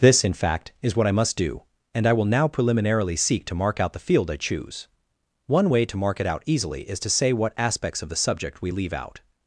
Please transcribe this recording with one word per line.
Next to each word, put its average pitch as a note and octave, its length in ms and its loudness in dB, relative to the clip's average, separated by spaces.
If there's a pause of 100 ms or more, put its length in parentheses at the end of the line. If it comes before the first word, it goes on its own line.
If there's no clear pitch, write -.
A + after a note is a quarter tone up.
This, B2+ 220 8
in F#2 100 0
fact, E2 380 -2 (100)
is G#2+ 140 -2
what A2 100 2
I G2+ 60 4
must A2 260 0
do, D#2+ 240 -2 (320)
and A2+ 140 0
I A#2 60 6
will A2 120 2
now B2 220 2
preliminarily A2 680 0
seek - 300 -2
to F#2 100 -6
mark G2 240 -2
out F2+ 140 -2
the - 60 -10
field A2 320 0
I D2+ 60 -4
choose. - 500 -8 (580)
One F3+ 240 2
way A#2+ 160 4
to G2+ 140 -4
mark G2 240 -2
it F#2+ 40 0
out E2+ 200 -2
easily F#2 420 -2
is G2 120 -6
to A2 100 -6
say C3 240 2
what A2 240 0
aspects A2+ 440 -2
of E2 60 -10
the D#2+ 80 -8
subject - 460 -4
we F2+ 100 -2
leave F#2 220 -4
out. B1+ 300 -10 (240)